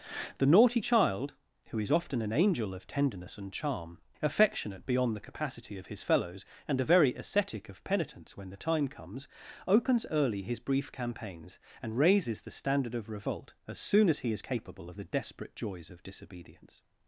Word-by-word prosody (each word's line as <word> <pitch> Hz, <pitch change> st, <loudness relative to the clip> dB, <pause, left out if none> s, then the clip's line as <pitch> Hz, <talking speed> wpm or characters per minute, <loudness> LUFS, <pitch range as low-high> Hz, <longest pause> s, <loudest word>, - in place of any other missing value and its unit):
The 135 Hz, -, +4 dB
naughty 230 Hz, -, +8 dB
child 145 Hz, -, +2 dB, 0.3 s
(who -, -, -6 dB
is 105 Hz, -2 st, -2 dB
often 140 Hz, -8 st, +1 dB
an 110 Hz, 0 st, -3 dB
angel 145 Hz, -, +2 dB
of 95 Hz, 0 st, -11 dB
tenderness 115 Hz, -11 st, -2 dB
and 100 Hz, -1 st, -9 dB
charm, 85 Hz, -, -4 dB, 0.2 s
affectionate 145 Hz, -, +2 dB
beyond 125 Hz, -3 st, +2 dB
the 105 Hz, +1 st, -10 dB
capacity 125 Hz, -9 st, -7 dB
of 95 Hz, -, -12 dB
his -, -, -8 dB
fellows, 90 Hz, +3 st, 0 dB, 0.2 s
and 135 Hz, -3 st, +1 dB
a -, -, 0 dB
very 160 Hz, -6 st, +6 dB
ascetic 110 Hz, -, -2 dB
of 100 Hz, -, -15 dB
penitence -, -, -3 dB
when 100 Hz, -1 st, -10 dB
the 95 Hz, -, -12 dB
time 160 Hz, +2 st, 0 dB
comes) 135 Hz, 0 st, -11 dB, 0.4 s
opens 230 Hz, +4 st, +4 dB
early 135 Hz, -10 st, +1 dB
his 115 Hz, +4 st, -4 dB
brief 135 Hz, +3 st, -1 dB
campaigns 105 Hz, -8 st, -8 dB, 0.2 s
and 115 Hz, +2 st, -4 dB
raises 165 Hz, -, +4 dB
the -, -, -12 dB
standard 135 Hz, -4 st, -1 dB
of 115 Hz, -2 st, -5 dB
revolt 105 Hz, -1 st, -6 dB
as -, -, -7 dB
soon 210 Hz, -2 st, +5 dB
as 155 Hz, -, +2 dB
he 120 Hz, -, -2 dB
is 105 Hz, -2 st, -3 dB
capable 100 Hz, -7 st, -6 dB
of 90 Hz, -, -13 dB
the -, -, -8 dB
desperate -, -, -5 dB
joys 90 Hz, -3 st, -7 dB
of 85 Hz, 0 st, -16 dB
disobedience. 95 Hz, -2 st, -15 dB
120 Hz, 185 wpm, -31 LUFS, 100-150 Hz, 0.4 s, naughty